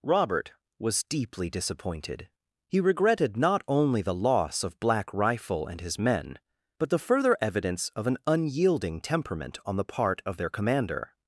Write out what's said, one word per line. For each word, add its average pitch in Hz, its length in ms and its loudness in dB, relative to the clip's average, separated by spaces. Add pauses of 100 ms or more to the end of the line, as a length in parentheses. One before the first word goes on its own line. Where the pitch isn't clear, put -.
Robert 117 500 0 (260)
was 110 240 0
deeply 110 460 -4
disappointed. 82 760 -6 (400)
He 185 120 2
regretted 180 580 2
not 175 300 2
only 139 340 4
the 90 140 0
loss 98 480 2
of 87 160 -6
Black 110 340 0
Rifle 101 540 0
and 85 120 -10
his 87 200 -8
men, 85 400 0 (400)
but 156 100 0
the 175 80 2
further 262 420 2
evidence 92 580 -2
of 110 100 -2
an 123 180 0
unyielding 151 760 0
temperament 85 640 -4
on 98 100 -2
the 98 80 0
part 98 420 0
of 95 120 -6
their 85 120 -2
commander. 107 640 -2 (140)